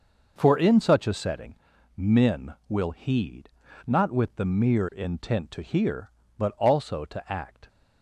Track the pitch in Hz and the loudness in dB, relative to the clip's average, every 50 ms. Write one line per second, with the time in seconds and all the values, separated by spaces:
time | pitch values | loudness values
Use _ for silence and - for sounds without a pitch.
0 | _ _ _ _ _ _ _ - - 139 143 139 160 202 233 220 - - 156 127 | _ _ _ _ _ _ _ 2 4 4 4 6 4 4 4 4 6 4 2 2
1 | - 110 101 - - 95 78 - 58 60 - _ _ _ _ _ _ _ _ - | 2 -4 -6 -4 -6 -6 -6 -6 -12 -20 -20 _ _ _ _ _ _ _ _ -4
2 | 92 101 110 120 123 120 92 69 65 69 - _ _ _ 104 101 92 85 80 _ | 0 4 4 6 4 4 2 -2 -10 -16 -16 _ _ _ -4 -4 -4 -4 -6 _
3 | - 135 131 123 98 69 60 62 - - _ _ _ _ - - - - 123 170 | -6 -4 -2 -2 -4 -6 -10 -18 -20 -20 _ _ _ _ -20 -16 -6 -2 0 0
4 | 202 - 117 123 117 - _ - 101 92 92 101 113 123 120 110 95 87 - 95 | 0 0 0 -2 -2 -2 _ -4 -2 0 0 2 2 2 2 0 0 -2 -6 -8
5 | 98 87 87 82 - - 123 104 - - - - 82 - - 175 226 120 71 64 | -6 -6 -6 -8 -4 -4 -4 -4 -4 -8 -14 -16 -12 -4 -4 -2 -2 -2 -4 -8
6 | 107 _ _ _ _ _ _ - 104 104 - _ 117 120 143 151 - - - 76 | -12 _ _ _ _ _ _ -6 -6 -6 -4 _ 2 2 2 0 -2 -6 -10 -10
7 | 76 - - 98 - - 98 90 71 - _ _ - _ _ _ _ _ _ _ | -10 -10 -12 -14 -10 -8 -10 -10 -10 -12 _ _ -20 _ _ _ _ _ _ _